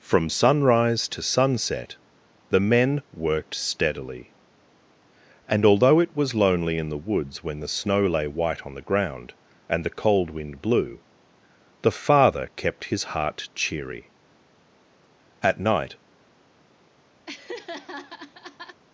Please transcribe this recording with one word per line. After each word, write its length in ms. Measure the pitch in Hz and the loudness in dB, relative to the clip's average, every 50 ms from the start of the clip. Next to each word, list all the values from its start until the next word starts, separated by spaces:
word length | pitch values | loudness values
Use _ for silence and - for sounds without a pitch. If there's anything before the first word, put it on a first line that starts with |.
From 300 | _ - - 90 82 82 | _ 2 2 2 2 0
sunrise 760 | - - 120 123 147 147 143 131 117 117 117 117 117 110 - - | 0 2 4 4 4 4 4 4 4 4 4 2 0 -2 -4 -8
to 120 | - - | -8 -8
sunset 760 | 85 - - 127 131 135 131 110 - - 76 62 62 - - _ _ _ _ _ _ _ _ _ _ _ | -6 -2 0 2 2 2 0 -2 -2 -4 -6 -6 -8 -12 -16 _ _ _ _ _ _ _ _ _ _ _
the 100 | 98 95 | 0 2
men 440 | 98 104 117 120 127 135 143 143 - _ | 4 4 4 4 4 2 0 -4 -6 _
worked 420 | - 90 80 80 78 78 - _ - | -10 -4 -2 0 0 -2 -2 _ -10
steadily; 840 | - - - - - 85 78 73 73 67 64 65 62 60 _ _ _ _ _ _ _ _ _ _ _ _ _ _ _ _ _ _ _ _ _ - _ _ | -8 -8 -8 -4 -2 -2 -2 -2 -4 -10 -10 -12 -12 -14 _ _ _ _ _ _ _ _ _ _ _ _ _ _ _ _ _ _ _ _ _ -20 _ _
and 180 | - 110 104 104 | -2 0 6 6
although 340 | 104 101 101 120 131 156 165 | 6 6 8 6 6 6 4
it 160 | 175 - - | 2 0 0
was 240 | 147 147 131 117 107 | -2 -2 -2 2 2
lonely 400 | 101 95 90 87 85 85 82 80 | 4 4 4 2 0 -2 -2 -2
in 100 | 80 78 | -2 -4
the 160 | 76 73 82 | -6 -6 -4
woods 380 | 104 104 87 73 69 69 - | -2 -2 -2 -2 -4 -10 -10
when 160 | - 80 76 76 | -8 -8 -6 -6
the 100 | 76 - | -8 -8
snow 380 | - - - 101 98 101 101 | -8 -4 -2 0 2 2 2
lay 220 | 92 82 78 73 73 | 2 2 0 -2 -2
white 360 | 73 80 82 82 76 - - | -2 -2 -2 -2 -2 -4 -8
on 80 | 67 69 | -12 -14
the 140 | 69 67 - | -14 -4 -2
ground 460 | 98 101 98 78 67 62 62 - - _ _ _ _ _ _ - | 0 0 0 -2 -6 -10 -14 -16 -20 _ _ _ _ _ _ -4
and 160 | 85 85 80 | -4 -2 -2
the 60 | - | -4
cold 400 | - - - 110 104 98 90 78 | -6 0 2 2 2 2 0 -2
wind 320 | 78 78 78 73 71 69 | -6 -8 -8 -10 -12 -6
blew, 400 | - 107 120 110 78 62 58 - _ _ _ _ _ _ _ _ _ _ _ _ _ _ _ _ | -2 2 2 2 2 0 -8 -18 _ _ _ _ _ _ _ _ _ _ _ _ _ _ _ _
the 80 | - 113 | 0 0
father 560 | - - - - 147 143 135 107 76 69 65 - _ | 0 0 2 4 6 6 6 6 4 2 -8 -8 _
kept 300 | - - 87 - _ - | -4 -4 -4 -4 _ -6
his 280 | - 110 98 - - | -4 -4 -4 -4 -6
heart 360 | - 82 76 76 - - - - _ | -4 -2 -2 -2 -4 -6 -14 -14 _
cheery. 580 | - - - - 76 69 64 62 58 - _ _ _ _ _ _ _ _ _ _ _ _ _ _ _ _ _ _ _ _ _ _ _ _ _ _ _ | -6 -6 -4 -4 -8 -8 -8 -12 -14 -16 _ _ _ _ _ _ _ _ _ _ _ _ _ _ _ _ _ _ _ _ _ _ _ _ _ _ _
At 180 | - 98 - - | -2 -2 -2 0
night 380 | 95 110 107 82 69 65 - _ _ _ _ _ _ _ _ _ _ _ _ _ _ _ _ _ _ _ _ _ _ _ _ _ _ - 269 - - - 480 415 - - 339 - - - 330 294 277 - 339 - 320 285 _ 370 - - - - 349 - 349 _ _ _ | 0 0 2 0 -2 -6 -12 _ _ _ _ _ _ _ _ _ _ _ _ _ _ _ _ _ _ _ _ _ _ _ _ _ _ -16 -16 -16 -12 -14 -14 -12 -10 -12 -14 -12 -12 -14 -16 -16 -16 -16 -18 -20 -20 -20 _ -20 -20 -20 -20 -18 -20 -20 -20 _ _ _